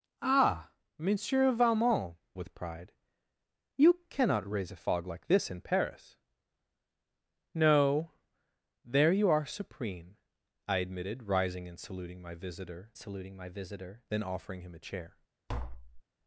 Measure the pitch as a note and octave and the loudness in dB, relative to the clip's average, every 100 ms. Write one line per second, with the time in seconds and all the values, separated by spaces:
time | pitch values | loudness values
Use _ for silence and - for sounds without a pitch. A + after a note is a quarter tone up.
0 | _ _ B3+ C4+ E3+ E2 - _ _ - | _ _ 2 4 4 2 -8 _ _ -4
1 | E3 G3+ - C4+ C4 A#3 A#3+ A3 A#3+ F3 | 0 0 2 4 4 4 4 4 2 2
2 | F2+ E2+ _ F#2 F2 - F2 D#2+ F2+ _ | -2 -10 _ -10 -10 -6 -8 -8 -14 _
3 | _ _ _ _ _ _ _ - D#4 F4 | _ _ _ _ _ _ _ 6 6 6
4 | _ - A3+ A2+ G2 G2+ F2+ F#2 - F2 | _ 0 2 2 0 -4 -4 -4 0 0
5 | F2 E2 - F3+ - F2+ - F#3+ G2 - | -2 -10 2 2 2 -10 -2 0 0 -6
6 | - _ _ _ _ _ _ _ _ _ | -20 _ _ _ _ _ _ _ _ _
7 | _ _ _ _ _ D#3+ D#3 D3+ C#3 D3 | _ _ _ _ _ 2 6 6 4 2
8 | E3 _ _ _ _ _ _ _ A#2 C3 | -4 _ _ _ _ _ _ _ 0 4
9 | D#3 G3 G#3 D#3 C#3+ - D#3+ - A2+ F2+ | 4 4 4 2 0 -10 -12 -6 -6 -6
10 | E2+ G2+ _ _ _ _ - F#2+ F#2 F#2 | -12 -20 _ _ _ _ -2 -2 0 -4
11 | F#2 C3 G#2 F#2+ F#2 F2+ F2 F2 - F#2 | -6 -8 0 0 0 -4 -10 -14 -10 -8
12 | F2+ F2+ F2 E2+ F#2 F2 F2 E2+ G#2+ - | -8 -10 -12 -8 -8 -8 -10 -12 -14 -16
13 | - G2 F#2+ G2 F2+ F#2 F#2 G2+ F#2 A2 | -10 -10 -10 -10 -10 -8 -8 -10 -12 -14
14 | _ G#2+ F#2 F#2 - F#2 F2+ E2+ - F#2+ | _ -4 -2 -6 -6 -10 -10 -14 -8 -8
15 | D#2+ _ _ _ _ A1 G#1+ - - - | -8 _ _ _ _ -6 -4 -8 -12 -20
16 | _ _ | _ _